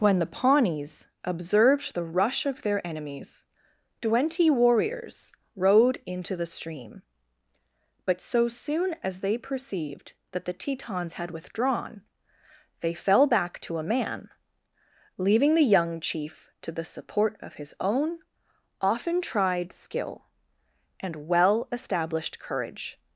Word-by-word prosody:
When 205 Hz, -2 st, +5 dB
the 170 Hz, -, +1 dB
Pawnees 175 Hz, -, +2 dB
observed 210 Hz, +11 st, +3 dB
the 175 Hz, -, -2 dB
rush 190 Hz, -, +1 dB
of 275 Hz, +1 st, -4 dB
their 205 Hz, -1 st, 0 dB
enemies, 150 Hz, -4 st, -8 dB, 0.6 s
twenty 310 Hz, +9 st, +3 dB
warriors 290 Hz, -, +2 dB, 0.3 s
rode 215 Hz, +7 st, +6 dB
into 180 Hz, 0 st, -5 dB
the 170 Hz, -, -2 dB
stream; 155 Hz, -8 st, -8 dB, 1.0 s
but 180 Hz, -1 st, 0 dB
so 235 Hz, -1 st, +3 dB
soon 315 Hz, +9 st, 0 dB
as 190 Hz, -1 st, -3 dB
they 200 Hz, +4 st, 0 dB
perceived 200 Hz, -, -6 dB, 0.2 s
that 180 Hz, 0 st, -5 dB
the 180 Hz, -, -3 dB
Tetons 185 Hz, -9 st, -5 dB
had 175 Hz, -1 st, -5 dB
withdrawn, 220 Hz, +5 st, -3 dB, 0.8 s
they 165 Hz, 0 st, -1 dB
fell 195 Hz, +10 st, +5 dB
back 195 Hz, -10 st, +1 dB
to 165 Hz, -1 st, -5 dB
a 155 Hz, -, -5 dB
man, 250 Hz, +4 st, -2 dB, 0.9 s
leaving 220 Hz, +11 st, +4 dB
the 320 Hz, -2 st, +6 dB
young 170 Hz, -7 st, +3 dB
chief 160 Hz, -1 st, -5 dB
to -, -, -6 dB
the 165 Hz, 0 st, -5 dB
support 210 Hz, +5 st, 0 dB
of -, -, -12 dB
his 145 Hz, 0 st, -9 dB
own 290 Hz, -, 0 dB, 0.6 s
often 235 Hz, -, +1 dB
tried 185 Hz, -, 0 dB
skill -, -, -2 dB, 0.7 s
and 155 Hz, -5 st, -7 dB
well 185 Hz, +6 st, +4 dB
established 160 Hz, -9 st, -2 dB
courage. -, -, -6 dB
195 Hz, 125 wpm, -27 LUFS, 170-250 Hz, 1.0 s, rode